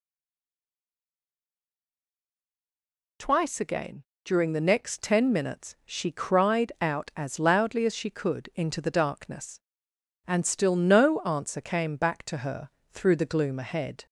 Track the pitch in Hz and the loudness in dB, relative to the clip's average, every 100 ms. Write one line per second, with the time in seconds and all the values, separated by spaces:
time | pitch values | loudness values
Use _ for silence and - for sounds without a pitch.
0 | _ _ _ _ _ _ _ _ _ _ | _ _ _ _ _ _ _ _ _ _
1 | _ _ _ _ _ _ _ _ _ _ | _ _ _ _ _ _ _ _ _ _
2 | _ _ _ _ _ _ _ _ _ _ | _ _ _ _ _ _ _ _ _ _
3 | _ _ - 294 320 - 214 - - - | _ _ 0 2 2 -4 -4 -4 -6 -14
4 | _ _ - 180 165 156 160 226 - - | _ _ 0 2 2 2 2 2 0 -10
5 | - 214 262 190 135 - - - _ - | 2 2 4 0 -2 -8 -14 -20 _ -6
6 | 175 - - 185 196 226 233 - 165 147 | -6 -6 2 4 4 2 -2 -2 -2 -2
7 | - - 139 - 160 185 226 233 226 - | -6 -8 -8 0 4 4 2 0 -2 -2
8 | 208 - 190 139 - - 160 156 156 170 | -8 -2 -2 -2 -6 -4 -4 -2 -2 2
9 | 147 135 - 143 - - _ _ _ _ | 0 -2 -12 -14 -14 -18 _ _ _ _
10 | _ _ - 180 - - 190 180 175 202 | _ _ -2 -2 -2 0 2 4 6 6
11 | 285 311 302 147 - - - 170 160 147 | 6 2 -2 -4 -4 -10 -4 -4 -2 0
12 | 170 - - 147 135 131 143 _ _ - | -2 -2 -8 -6 -6 -8 -12 _ _ -2
13 | 190 160 160 160 143 131 123 165 131 123 | 2 2 0 0 -2 -4 -6 -6 -6 -10
14 | - | -18